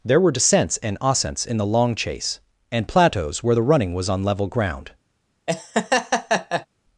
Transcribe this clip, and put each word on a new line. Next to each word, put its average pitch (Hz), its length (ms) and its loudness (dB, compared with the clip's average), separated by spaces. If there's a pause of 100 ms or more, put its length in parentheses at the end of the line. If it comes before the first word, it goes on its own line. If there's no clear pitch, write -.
There 127 160 4
were 185 120 4
descents - 460 2
and 104 220 -6
ascents 131 460 -2
in 117 120 -4
the 104 80 0
long 117 280 2
chase - 460 -6 (320)
and 117 160 -2
plateaus 107 560 2
where 117 120 4
the 117 100 2
running 120 320 2
was 92 120 -2
on 95 140 -2
level 101 240 -2
ground. 87 460 -4 (2000)